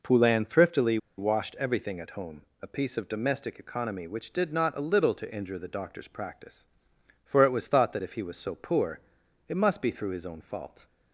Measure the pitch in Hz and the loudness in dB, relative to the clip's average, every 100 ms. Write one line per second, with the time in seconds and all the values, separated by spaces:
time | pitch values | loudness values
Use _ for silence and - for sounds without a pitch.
0 | - 123 117 113 110 - 170 - 117 113 | 4 6 6 4 4 6 6 6 2 0
1 | _ - 101 107 - - 135 117 104 90 | _ -4 0 0 -2 -6 -2 -2 -2 -8
2 | 82 - 87 76 _ _ - - 139 - | -8 -10 -10 -12 _ _ -10 -6 -4 -4
3 | 95 107 127 131 113 - - 123 117 95 | -4 -4 -2 -2 -6 -10 -10 -6 -4 -6
4 | 82 107 - - 175 160 160 - 151 202 | -8 -8 -6 -4 -2 0 -2 -2 0 2
5 | 151 98 110 110 92 92 90 98 92 - | 2 0 -6 -8 -6 -8 -6 -8 -8 -12
6 | - - 95 - - - _ _ _ _ | -14 -10 -10 -10 -20 -20 _ _ _ _
7 | _ _ _ 139 135 127 - 139 117 104 | _ _ _ 4 6 4 2 4 4 0
8 | 92 - 90 85 - 82 - 165 90 80 | -6 -6 -8 -6 -8 -8 0 0 0 -4
9 | _ _ _ _ _ 170 208 - 123 - | _ _ _ _ _ 0 0 2 -4 -2
10 | 101 92 87 80 - 98 69 - - _ | -6 -6 -8 -12 -10 -10 -10 -16 -20 _
11 | _ | _